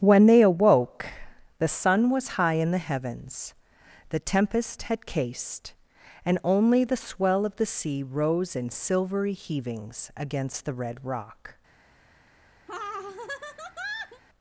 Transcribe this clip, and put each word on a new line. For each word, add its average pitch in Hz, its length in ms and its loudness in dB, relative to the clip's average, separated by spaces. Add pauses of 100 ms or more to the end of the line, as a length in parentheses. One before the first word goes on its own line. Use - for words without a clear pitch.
When 202 240 8
they 233 160 10
awoke, 180 640 4 (540)
the 160 80 0
sun 202 420 2
was 262 200 -2
high 165 260 0
in 160 160 0
the 180 80 0
heavens, 131 720 -8 (560)
the 160 80 -4
tempest 202 680 0
had - 220 -4
cased, - 680 -6 (520)
and 180 180 0
only 226 400 4
the 247 140 -2
swell 190 480 -2
of 208 120 -6
the 220 100 0
sea 143 340 -6
rose 151 540 -2
in 123 160 -4
silvery 190 640 -2
heavings 117 800 -8
against 135 480 -6
the 143 80 -6
red 123 320 -8
rock. 117 520 -10 (2750)